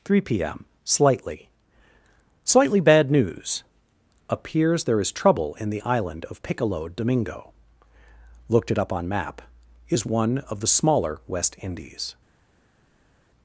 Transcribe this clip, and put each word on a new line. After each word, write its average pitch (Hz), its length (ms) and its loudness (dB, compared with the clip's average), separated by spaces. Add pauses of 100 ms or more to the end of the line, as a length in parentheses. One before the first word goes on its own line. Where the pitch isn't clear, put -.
Three 196 180 4
P 107 220 -2
M - 220 -8 (180)
Slightly - 680 0 (920)
Slightly 254 360 4
bad 156 320 6
news. 110 520 0 (680)
Appears 160 540 0
there 113 140 2
is 98 120 -2
trouble 82 480 2
in 107 100 -4
the 104 140 -6
Island 98 420 -2
of - 160 -16
Piccolo 95 460 -4
Domingo. 113 680 -4 (960)
Looked 113 220 2
it 107 80 0
up 95 120 -4
on 87 160 -4
map. 90 360 -6 (460)
Is 120 140 -2
one 113 360 0
of 107 200 -10
the 107 80 -4
smaller 113 600 0
West 90 340 -4
Indies. 82 540 -12 (1300)